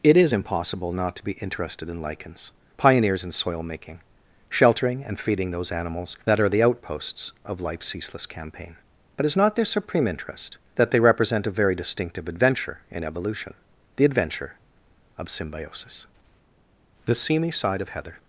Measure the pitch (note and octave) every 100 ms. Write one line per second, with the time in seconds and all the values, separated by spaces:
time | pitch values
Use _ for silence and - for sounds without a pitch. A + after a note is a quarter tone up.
0 | D3+ E3 E3 A2 - F2+ - F#2+ F2 F2+
1 | F2+ - - F#2+ F#2+ - E2+ - D#2+ E2+
2 | D#2 D2+ E2+ E2 - _ _ - C3+ C3
3 | G#2+ F#2+ F2+ - F#2 E2 E2 D#2+ - E2
4 | _ _ _ _ _ - B2 A#2 B2 B2+
5 | C3 G2+ - G2 F#2 F2 F2+ E2+ E2+ E2
6 | F2 - - G#2+ G2+ G#2 A#2 A#2+ - D2+
7 | - - - _ - F2+ E2 E2+ - E2+
8 | - - - - D#2 - E2 E2 _ _
9 | _ - D3+ F#3+ G#3 G#3+ G#3+ G#3 - E3+
10 | A2+ E2 - - - - _ - A#2 A#2+
11 | A#2 A2 A2 A2 G#2+ F#2+ G2+ F2 E2+ -
12 | E2+ F2+ D#2+ E2 B2+ C3 - - _ E2+
13 | D#2+ E2 G2 G#2 - - _ _ _ -
14 | C#3+ B2+ D#2+ - C#2+ - _ _ _ _
15 | _ - E2 - D#2+ D#2 D#2 - - -
16 | - _ _ _ _ _ _ _ _ _
17 | - A#2 - D#3 E3 - G2 F#2+ G2 -
18 | E2+ -